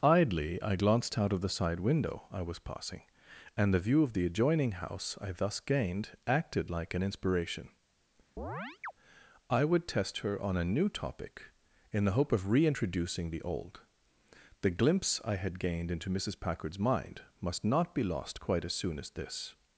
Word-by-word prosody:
Idly 95 - +5
I 100 -3 +1
glanced 110 +4 +3
out 100 -1 +2
of 95 -3 +1
the 100 - -1
side 85 -2 0
window 145 - +1
I 100 - -5
was 85 0 -6
passing, 85 - -9 0.5
and 100 -1 +4
the 95 0 +3
view 140 +7 +6
of 140 -7 +2
the 90 -3 +1
adjoining 125 - +3
house 95 -3 -5
I 100 - -5
thus 95 +3 -2
gained 110 -7 -1
acted - - +1
like 85 +1 -4
an 90 +1 0
inspiration. 95 -3 -1 1.8
I 140 +5 +5
would 175 +1 +3
test 95 -3 -1
her 100 -3 -2
on 100 -2 -1
a 85 - +1
new 125 - +3
topic, - - -8 0.5
in 100 -1 +2
the 100 - +3
hope 140 +3 +3
of 100 -3 +2
reintroducing 95 - +2
the 80 -1 -6
old. - - -7 0.8
The 100 - +3
glimpse 160 - +4
I 105 -2 -1
had 95 -1 -5
gained 85 -1 -2
into 85 +2 -4
Missus 95 +1 -1
Packard's - - -5
mind - - 0 0.2
must - - -3
not - - +3
be - - +1
lost - - -3
quite 85 - 0
as 85 - -2
soon 85 -6 -2
as - - -8
this. - - -7
95 Hz, 175 wpm, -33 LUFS, 90-115 Hz, 1.8 s, view